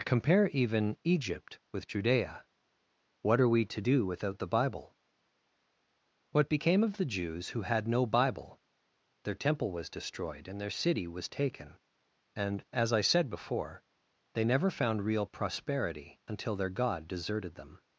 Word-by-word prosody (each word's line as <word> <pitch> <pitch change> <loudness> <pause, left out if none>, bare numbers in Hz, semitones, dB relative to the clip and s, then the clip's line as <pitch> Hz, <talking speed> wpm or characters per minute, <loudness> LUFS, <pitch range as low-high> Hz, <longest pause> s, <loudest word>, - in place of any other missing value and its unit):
Compare 170 - +5
even 110 -6 +1
Egypt 155 - -1
with - - -7
Judea. 120 +4 +1 0.8
What 110 +4 +4
are 125 -2 +7
we 115 -1 +4
to 105 +1 -6
do 125 +1 +3
without 95 +2 -4
the - - -4
bible? 120 +4 -1 1.4
What 150 -1 +4
became 170 +7 +4
of 210 -2 -1
the 190 - +1
Jews 90 - -4
who 115 -4 -4
had 110 +2 0
no 120 +2 +3
bible; 120 +3 0 0.6
their 105 -1 -3
temple 145 -8 0
was 85 -1 -6
destroyed - - -7
and 100 +1 -8
their 100 0 -4
city 165 - 0
was 85 +1 -6
taken; 125 - -4 0.5
and, 100 -1 -3
as 115 -1 +1
I 110 - +5
said 175 +2 +4
before, - - -6 0.5
they 110 -1 +1
never 135 +11 +3
found 110 -7 0
real 110 -1 +1
prosperity 100 - -4
until 105 0 -4
their 95 -1 -2
God 95 -6 -1
deserted 90 +1 -5
them. - - -17
110 Hz, 155 wpm, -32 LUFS, 100-135 Hz, 1.4 s, are